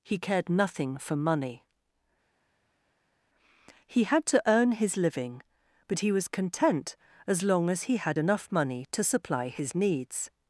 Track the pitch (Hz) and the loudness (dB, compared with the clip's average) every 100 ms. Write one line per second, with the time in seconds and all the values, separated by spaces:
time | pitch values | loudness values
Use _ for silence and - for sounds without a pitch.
0 | - 196 - 190 175 175 196 - 135 135 | -4 -4 0 0 2 2 0 0 -6 -6
1 | - 151 156 156 131 117 _ _ _ _ | -4 -2 0 0 -2 -8 _ _ _ _
2 | _ _ _ _ _ _ _ _ _ _ | _ _ _ _ _ _ _ _ _ _
3 | _ _ _ _ _ _ - - _ 247 | _ _ _ _ _ _ -20 -20 _ 0
4 | 220 302 - 269 - 220 247 214 214 - | 2 2 2 2 4 4 4 2 0 2
5 | 170 139 123 123 - _ _ _ - 190 | 0 0 -8 -10 -18 _ _ _ -6 -2
6 | 208 196 - - 185 - 311 165 - - | 0 0 -2 -4 -4 2 2 2 -4 -16
7 | _ - - 185 196 185 170 180 - 240 | _ -14 -4 0 2 2 2 -2 -2 -2
8 | 165 156 160 208 - 180 135 123 131 - | 0 0 2 0 0 0 0 -4 -6 -2
9 | - - - 135 123 - 139 170 202 147 | 0 -2 -2 -4 -4 -4 -4 0 0 0
10 | 127 - - _ | -4 -10 -10 _